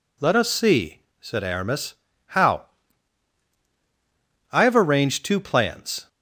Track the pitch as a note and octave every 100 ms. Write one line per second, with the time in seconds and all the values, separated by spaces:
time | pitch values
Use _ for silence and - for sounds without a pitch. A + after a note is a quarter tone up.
0 | _ _ C#3+ A3 A3+ - A3+ C#3+ D#2 -
1 | _ _ - A2+ F#2+ F2+ G2 D3 - _
2 | _ _ _ F#3+ D#3+ E2 - _ _ _
3 | _ _ _ _ _ _ _ _ _ _
4 | _ _ _ _ _ D3 A#3 A#3+ E3+ C#3+
5 | C#3 - - G3+ G3 B2+ G2 - - -
6 | - _